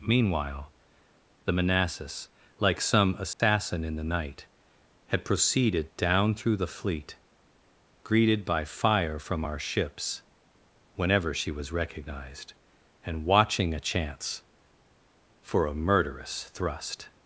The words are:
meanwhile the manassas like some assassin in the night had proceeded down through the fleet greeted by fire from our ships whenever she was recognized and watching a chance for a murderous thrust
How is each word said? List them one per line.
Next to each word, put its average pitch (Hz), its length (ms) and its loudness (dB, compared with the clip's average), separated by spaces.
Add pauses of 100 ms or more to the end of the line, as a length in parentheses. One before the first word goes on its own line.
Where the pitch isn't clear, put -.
meanwhile 78 680 0 (720)
the 92 60 0
manassas 90 760 0 (320)
like 95 200 4
some 98 380 4
assassin 101 640 0
in 80 140 -4
the 80 60 -6
night 80 440 -4 (600)
had - 180 0
proceeded 95 720 0
down 98 380 4
through 107 220 0
the 92 100 -2
fleet 82 500 -6 (880)
greeted 110 420 4
by 80 200 0
fire 87 540 0
from 80 240 -4
our 76 180 -4
ships - 640 -6 (720)
whenever 90 380 2
she - 180 -4
was 73 220 -8
recognized 69 800 -8 (520)
and 80 200 -6
watching 95 480 4
a 78 80 -4
chance - 640 -6 (960)
for 87 240 0
a 73 100 -4
murderous 78 760 0
thrust - 560 -6 (160)